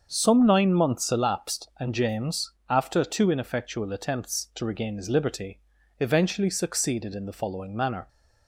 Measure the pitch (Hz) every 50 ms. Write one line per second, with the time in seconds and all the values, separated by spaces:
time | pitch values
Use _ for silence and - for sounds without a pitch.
0 | _ _ - - - 220 233 247 247 220 190 190 196 190 180 175 170 139 120 -
1 | - - 123 117 123 117 101 - - - - - - _ _ - 131 127 113 117
2 | 123 113 110 110 123 156 165 - - - _ _ _ - 127 131 - - - 175
3 | 143 - - - 214 185 160 135 120 - - 120 - - - 120 107 95 98 98
4 | - - - 123 107 - - - - _ _ - 123 113 104 95 113 110 104 101
5 | 92 98 123 156 147 127 - - 98 98 95 _ _ _ _ _ _ _ _ _
6 | 143 117 151 160 180 180 - - 196 190 - - 180 - - - - 151 123 113
7 | 107 104 95 101 98 98 - - 113 101 95 95 95 95 101 113 131 131 113 92
8 | - _ _ _ _ _ _ _ _